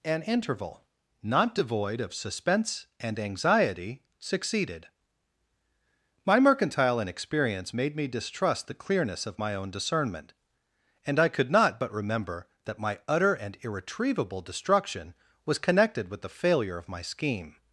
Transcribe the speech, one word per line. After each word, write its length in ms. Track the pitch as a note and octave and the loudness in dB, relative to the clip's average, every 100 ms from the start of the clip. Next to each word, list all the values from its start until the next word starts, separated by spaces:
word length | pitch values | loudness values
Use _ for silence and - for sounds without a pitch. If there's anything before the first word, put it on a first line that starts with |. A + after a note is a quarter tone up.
"An 200 | D#3 D#3+ | -2 -2
interval, 640 | E3 A#3+ A3 A2+ F2 - _ _ _ _ | 0 0 0 -4 -6 -12 _ _ _ _
not 320 | G#2 C#3 A#3 | 0 2 2
devoid 460 | A3+ C3 A2 G2+ A2+ | 0 0 0 -2 -2
of 140 | G#2 | -6
suspense 720 | - - - - G3+ A3 - - _ | -6 -10 -4 2 2 0 -8 -14 _
and 180 | A2+ G#2+ | -6 -4
anxiety, 840 | G#2 F#2+ E3 A3 D3 F2 F#2 C3 _ _ | -4 -2 2 4 4 0 -8 -12 _ _
succeeded. 720 | - G#3+ - A3 D3+ E2 - _ _ _ _ _ _ _ _ _ _ _ _ _ | -6 -4 -2 -2 -4 -8 -16 _ _ _ _ _ _ _ _ _ _ _ _ _
My 140 | - G#3+ | 4 6
mercantile 640 | C#4 C4+ G3 - B2+ A#2+ | 8 6 2 4 4 4
inexperience 760 | F#2+ - - D3+ C3 G2 F2+ | -2 -6 -2 0 2 0 -4
made 240 | A#2 C#3+ D3+ | -2 -2 -2
me 100 | C#3+ | -4
distrust 600 | A#2 - - F3+ B2 - | -4 -8 0 0 0 -6
the 80 | |
clearness 520 | - - G3 B2+ E2+ A2 | -14 -2 0 0 -4 -8
of 140 | G2+ | -4
my 160 | G#2+ | -4
own 160 | G2 G2 | -2 -4
discernment, 640 | G2 - D#3+ C3+ E2 - _ _ _ _ _ _ _ - | -6 -2 0 0 -4 -12 _ _ _ _ _ _ _ 0
and 140 | C#3 | 4
I 80 | E3 | 4
could 240 | - B2+ | 2 4
not 280 | F#3+ G3 - | 6 4 2
but 120 | B2+ | -4
remember 560 | G#2 G#2 A2+ F#2+ F2 - _ - | -2 -2 -2 -2 -8 -10 _ -10
that 140 | A2 | -4
my 200 | G#2+ G#2 - | -4 -4 -2
utter 260 | D#3+ G3 | 2 2
and 240 | D#3+ G2+ - | 0 -6 -8
irretrievable 800 | A#2+ G2 - - B3+ A3+ G2+ F#2+ | -6 -6 -8 -4 0 0 -2 -6
destruction 720 | F2 - - G3 - - E2 - _ _ - | -8 -8 2 2 2 -10 -10 -18 _ _ -4
was 140 | D3 | 0
connected 500 | - F3+ A3 B2 F#2+ | 2 4 4 0 -8
with 120 | G2+ | -8
the 140 | F#2 - | -10 -2
failure 420 | F3 D#3+ G2+ F2 | 2 2 0 -6
of 100 | E2+ | -8
my 160 | F2 | -10
scheme. 540 | E2+ - D3+ G#2+ D#2 _ _ | -10 -4 -4 -4 -8 _ _